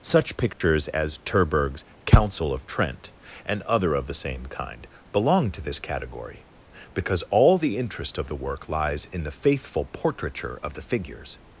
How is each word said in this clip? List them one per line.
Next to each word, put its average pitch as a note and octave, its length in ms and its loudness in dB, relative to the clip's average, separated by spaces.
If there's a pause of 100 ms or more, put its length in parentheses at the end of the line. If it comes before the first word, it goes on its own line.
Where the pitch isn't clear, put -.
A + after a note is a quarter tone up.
Such - 320 4
pictures D#2 540 2
as D#2 300 -4
Terburg's D2+ 680 0 (200)
"Council G2 480 6
of C2 120 -6
Trent," - 460 -4 (340)
and G2+ 180 -4
other F#2 300 2
of C2+ 140 -2
the - 60 -4
same C2 340 -4
kind, B1+ 400 -10 (240)
belong B2+ 400 2
to - 100 -8
this D2 160 -2
category, B1 720 -8 (460)
because F#2 300 0
all C#3 340 6
the C#3+ 200 0
interest A#2 400 -4
of D#2 100 -4
the D#2 80 -6
work C#2 320 -8
lies D#2 380 0
in E2+ 180 -6
the D2+ 80 -6
faithful C3 540 0
portraiture - 800 -6
of D2 100 -8
the - 80 -12
figures. - 560 -6 (240)